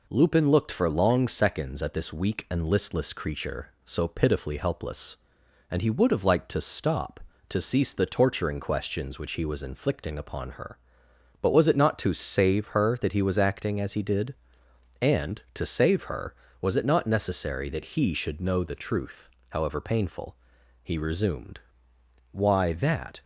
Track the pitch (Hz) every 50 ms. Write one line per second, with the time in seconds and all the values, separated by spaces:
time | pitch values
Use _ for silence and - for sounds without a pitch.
0 | _ _ - 113 156 160 - 160 156 143 143 147 - - - - 90 85 76 80
1 | 92 110 123 127 131 117 - - - 98 - - 73 67 65 71 80 71 - 82
2 | - - - 80 92 104 110 - - _ 90 85 80 80 92 101 - - - 82
3 | 76 - - - - 80 76 - - 69 65 62 - - _ _ _ - - -
4 | 85 85 _ - - 127 107 - - 76 76 73 - 90 85 _ - 55 55 -
5 | - - - _ _ _ _ _ _ _ _ _ _ _ - 87 95 110 110 147
6 | 226 254 - 104 92 95 90 87 - - - 92 - - - - - 151 165 104
7 | 69 - - - - - _ _ _ _ - 92 - - - 135 135 - - -
8 | 95 - - - 127 131 - - 90 78 73 69 - - 76 69 - - - 85
9 | 73 69 69 - 76 - - - 82 76 73 69 69 65 67 - - 139 139 -
10 | - - 76 73 71 - - 73 64 65 - - - - - _ _ _ _ _
11 | _ _ _ _ _ _ _ _ - 92 87 151 156 160 147 139 143 151 - -
12 | - 101 85 - - - - - 98 95 95 104 104 - - 107 104 110 123 120
13 | - 95 - 104 98 98 90 101 98 98 98 - - 104 104 104 101 101 - 107
14 | 98 101 101 98 110 131 - _ _ _ _ _ _ _ _ _ _ _ _ _
15 | 120 139 147 85 71 85 104 - - - _ - - - - - 123 165 196 -
16 | - - - - 92 - - _ - _ _ _ - 95 98 127 - 123 156 170
17 | - 110 110 107 - - 90 - - 73 67 65 69 71 76 78 - - - -
18 | 147 95 76 - - 82 76 76 87 95 92 90 90 - 71 - - - 120 90
19 | 65 - - - - - _ _ _ _ - 80 80 73 76 73 - - 113 113
20 | 101 90 - - - - - _ _ _ _ _ _ _ _ _ _ - 85 78
21 | 78 78 82 90 104 98 78 62 57 - - - _ _ _ _ _ _ _ _
22 | _ _ _ _ _ _ - 104 101 101 98 95 92 85 82 82 127 151 160 92
23 | 65 - - - _